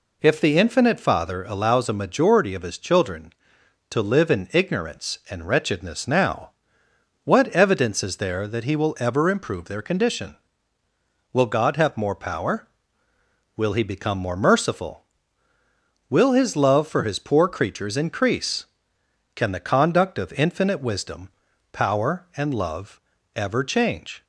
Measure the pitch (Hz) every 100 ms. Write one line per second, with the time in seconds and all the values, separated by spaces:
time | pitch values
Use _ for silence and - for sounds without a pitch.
0 | _ _ 151 151 160 151 226 - 240 202
1 | - 92 85 92 90 98 110 127 120 101
2 | 95 - 175 226 120 95 87 - - 175
3 | 160 80 78 _ _ _ _ _ _ 120
4 | 101 131 165 117 92 160 190 123 80 73
5 | - - - 92 82 139 - 95 90 78
6 | - 160 151 76 - _ _ _ _ _
7 | _ _ - 214 226 165 196 185 120 98
8 | 101 - 98 90 104 117 117 151 156 -
9 | 120 131 170 196 - 90 82 101 - 180
10 | 233 - 80 - _ _ _ _ _ _
11 | _ _ _ 127 120 117 127 147 151 -
12 | 101 95 95 82 107 220 _ _ _ _
13 | _ _ _ _ _ - 110 101 107 98
14 | 110 98 92 90 139 226 - - 87 -
15 | _ _ _ _ _ _ _ _ _ _
16 | _ 139 262 254 247 151 135 139 151 143
17 | 104 92 - 143 180 - 107 - 104 117
18 | 160 - 254 117 - - - _ _ _
19 | _ _ _ - 113 92 - 131 160 170
20 | 185 - 90 - 165 - 190 170 127 98
21 | - - 92 _ _ _ _ - 110 104
22 | 117 180 _ - 147 120 87 80 101 -
23 | _ _ _ - 101 117 139 233 233 82
24 | - -